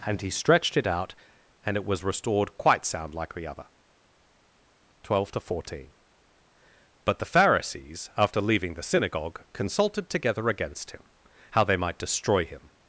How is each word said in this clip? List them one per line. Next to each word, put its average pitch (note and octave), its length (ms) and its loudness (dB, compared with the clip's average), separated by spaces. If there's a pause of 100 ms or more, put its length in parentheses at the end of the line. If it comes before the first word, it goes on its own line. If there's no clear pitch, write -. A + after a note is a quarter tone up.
And G#2 160 -2
he G2 80 -4
stretched - 480 2
it B2+ 100 2
out, F2+ 260 -2 (520)
and G#2 120 0
it G2 80 -4
was F#2+ 180 0
restored G2+ 540 0
quite B2+ 280 4
sound D#2+ 280 -6
like E2 220 -8
the E2 120 -8
other. C#2+ 200 -12 (1400)
Twelve G2+ 280 0
to - 80 -4
fourteen D#2+ 520 -8 (1120)
But G#2 140 0
the G#2 60 -4
Pharisees F#2 920 2
after G#2 240 4
leaving G2 320 0
the D#2 100 -10
synagogue E2+ 600 -2 (100)
consulted G3+ 560 -2
together A#2 400 0
against F2 420 -6
Him, - 120 -18 (480)
how A2 120 4
they F#2+ 140 4
might F2 220 -2
destroy F2+ 460 2
Him. - 260 -18 (160)